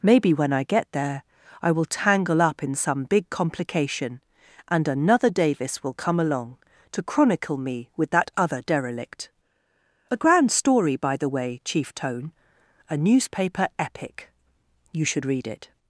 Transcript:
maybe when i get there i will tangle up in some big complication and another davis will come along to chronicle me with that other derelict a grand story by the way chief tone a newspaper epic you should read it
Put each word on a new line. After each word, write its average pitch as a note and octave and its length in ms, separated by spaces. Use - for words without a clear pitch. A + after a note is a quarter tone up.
maybe G3+ 300
when C#3+ 180
i C3+ 120
get - 280
there C#3 320
i E3+ 100
will D#3+ 140
tangle F#3 540
up D#3+ 240
in C3+ 100
some C#3 300
big G3 260
complication D3 880
and D#3+ 200
another F3+ 420
davis D3+ 540
will C3 100
come E3+ 260
along C3 380
to G#3 100
chronicle F#3 560
me B2+ 380
with D#3 160
that E3+ 280
other D3+ 240
derelict B2+ 680
a B3 60
grand D#4 360
story G3 440
by C#3 200
the D3 120
way B2+ 360
chief - 300
tone C3 380
a D#3+ 60
newspaper F#3+ 720
epic - 520
you D#3 120
should C#3+ 220
read C3 240
it - 220